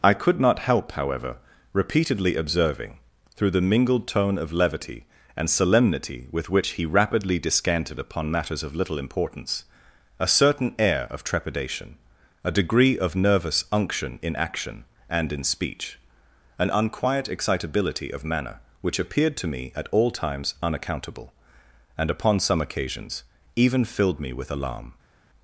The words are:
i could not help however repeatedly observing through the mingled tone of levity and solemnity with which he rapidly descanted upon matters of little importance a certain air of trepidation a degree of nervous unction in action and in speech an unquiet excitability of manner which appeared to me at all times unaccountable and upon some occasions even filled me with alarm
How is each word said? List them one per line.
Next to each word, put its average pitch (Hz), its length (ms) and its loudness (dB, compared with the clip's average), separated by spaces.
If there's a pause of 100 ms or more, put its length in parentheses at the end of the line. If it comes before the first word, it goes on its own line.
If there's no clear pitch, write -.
i 101 120 6
could 175 240 2
not 123 200 4
help 120 340 0
however 65 440 -4 (360)
repeatedly 98 640 2
observing 76 640 0 (380)
through 101 160 2
the 90 100 4
mingled 120 460 4
tone 101 320 2
of 78 120 -4
levity 80 540 0 (320)
and 80 120 -2
solemnity 90 800 2
with 80 180 -4
which 95 200 2
he - 180 -2
rapidly 98 500 2
descanted 82 640 -2
upon 78 320 -4
matters 80 320 -2
of 73 120 -8
little 85 220 -2
importance - 680 -6 (540)
a 90 80 0
certain 143 520 4
air 78 320 2
of 69 120 -10
trepidation 69 760 -4 (460)
a 92 80 0
degree 113 460 4
of 87 180 0
nervous 95 560 2
unction 90 520 -2
in 82 120 -2
action 58 500 -6 (220)
and 82 240 -2
in 71 120 -4
speech - 560 -6 (580)
an 95 140 0
unquiet 123 580 0
excitability 87 840 -2
of 69 140 -10
manner 73 340 -4 (220)
which 90 160 -2
appeared 147 400 0
to - 100 -4
me 64 280 -6
at 78 160 -8
all 113 220 2
times 71 500 -6
unaccountable 76 680 -6 (640)
and 80 120 0
upon 101 300 2
some 87 220 2
occasions 65 640 -6 (320)
even 123 280 4
filled 92 360 2
me 65 120 -6
with 64 160 -8
alarm 60 440 -6 (520)